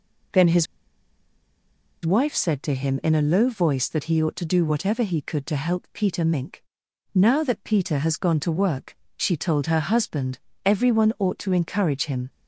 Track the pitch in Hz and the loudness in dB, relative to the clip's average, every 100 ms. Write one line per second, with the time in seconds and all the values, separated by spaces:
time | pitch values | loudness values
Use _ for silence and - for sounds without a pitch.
0 | _ _ _ 185 175 170 - _ _ _ | _ _ _ 4 4 4 0 _ _ _
1 | _ _ _ _ _ _ _ _ _ _ | _ _ _ _ _ _ _ _ _ _
2 | 165 202 294 - - 143 - 131 135 135 | 0 0 0 -2 -2 -2 -2 -2 -2 0
3 | 160 156 147 180 247 226 170 131 - 151 | 0 2 2 2 0 0 0 0 -2 -4
4 | 156 160 156 - 160 180 156 151 190 220 | -2 0 0 -4 -2 0 2 0 -2 -2
5 | 208 165 - 147 - 143 156 175 _ - | 0 -2 -2 -6 -2 -4 -2 -4 _ -2
6 | 208 180 160 151 127 - _ _ _ _ | -2 0 0 0 -4 -14 _ _ _ _
7 | _ 185 208 285 269 233 - 214 180 147 | _ 2 4 4 0 -4 0 0 2 0
8 | 160 - 180 160 170 160 196 131 - - | 0 0 0 0 0 0 0 -2 -8 -20
9 | - - - 165 - 147 143 160 151 233 | -20 -10 -4 -2 0 0 2 0 0 -2
10 | - 143 131 131 - - 190 196 247 220 | 0 -4 -4 -6 -14 -4 -2 2 2 2
11 | 214 - 185 - 196 180 170 208 180 139 | 0 0 -4 -2 -2 0 0 -2 -2 -2
12 | - 127 127 _ | -4 -4 -6 _